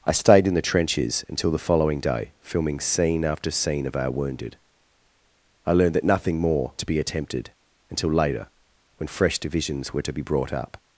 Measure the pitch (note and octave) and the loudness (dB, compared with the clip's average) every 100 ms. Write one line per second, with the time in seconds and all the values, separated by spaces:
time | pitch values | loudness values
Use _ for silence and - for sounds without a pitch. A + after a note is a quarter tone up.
0 | - - - G2+ F#2+ E2+ - F#2 E2 - | 0 2 8 8 8 0 2 0 0 -2
1 | A#1+ - - - F2 D#2 - E2 D#2 D2 | -2 -4 -6 -2 0 0 2 2 2 0
2 | D2 A1+ G#1 _ - F2 D#2+ C#2+ - - | -2 -2 -6 _ -6 -2 -2 -2 -2 0
3 | E2 E2 D#2+ D2+ D#2+ - - D2 C2+ C2+ | 2 0 -2 -2 -4 -4 -2 -2 -4 -4
4 | C2 C2 C#2 B1+ A#1 - _ _ _ _ | -4 -2 -4 -6 -12 -14 _ _ _ _
5 | _ _ _ _ _ _ - F2 F2+ D#2+ | _ _ _ _ _ _ 2 4 4 2
6 | E2+ F#2+ - E2 E2 D2+ B1+ - - D2+ | 2 2 0 0 0 0 -2 -8 -4 -2
7 | - D#2+ C#2+ C2 A1+ _ _ _ _ F2+ | -2 -6 -6 -8 -8 _ _ _ _ -4
8 | E2 D#2+ D2+ A#1 - _ _ _ _ _ | 0 2 2 -2 -10 _ _ _ _ _
9 | D#2 - F2+ - D2+ E2 - C#2 C2 C#2+ | -10 0 0 2 -4 -4 -4 -6 -4 -4
10 | D2 C#2 C2+ D2 C2 C#2 - - _ | -4 -6 -2 -2 -2 -6 -8 -16 _